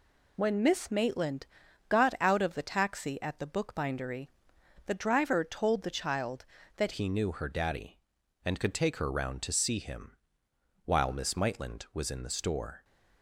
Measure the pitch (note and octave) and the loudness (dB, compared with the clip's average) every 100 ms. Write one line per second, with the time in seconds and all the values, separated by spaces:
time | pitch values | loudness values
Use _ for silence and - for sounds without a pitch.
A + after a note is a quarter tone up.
0 | _ _ _ - G#3+ G#3 B3 F#4 - G#3 | _ _ _ 0 2 4 4 4 0 0
1 | A3+ - D#3 C3+ - - - _ _ G#3+ | 0 0 -2 -2 -10 -20 -20 _ _ 4
2 | C4 - F#3 G3 F#3 D#3 - G3 G3 - | 4 4 4 4 2 -2 -4 0 0 -2
3 | D3 C#3 D3+ - D3 G3 G#3+ - C#3+ B2+ | -6 -4 -6 -6 -4 -4 -4 -4 -2 -2
4 | B2+ B2+ C#3+ _ _ _ _ - - G3 | -6 -8 -10 _ _ _ _ -14 -6 -2
5 | A3 B3 D4+ G3+ E3 - A3 A3+ F3 - | 2 2 4 2 0 0 2 2 0 -4
6 | D#3 C#3 B2 C3 - - - - G#3 - | -2 0 -2 -6 -12 -20 -20 -2 -2 0
7 | G2+ G2+ G#2 E2+ D2+ E2 E2 D2 - _ | 0 2 0 0 -4 0 0 -2 -8 _
8 | _ _ _ _ F2+ F#2 G2 - E3 - | _ _ _ _ -4 0 0 2 0 0
9 | C#2 C#2 C2 C2+ - - - A2 - B1 | -2 0 -2 -4 -2 0 0 -2 -4 -10
10 | - _ _ _ _ _ _ _ - E2+ | -12 _ _ _ _ _ _ _ 2 4
11 | C2 C2+ C2+ - G#2+ - B1+ A#1 - D#2 | 4 0 -2 0 0 0 -8 -8 -8 -6
12 | C#2+ C2 B1 - - D2 - - _ _ | -4 -6 -6 -4 -2 -2 -4 -12 _ _
13 | _ _ | _ _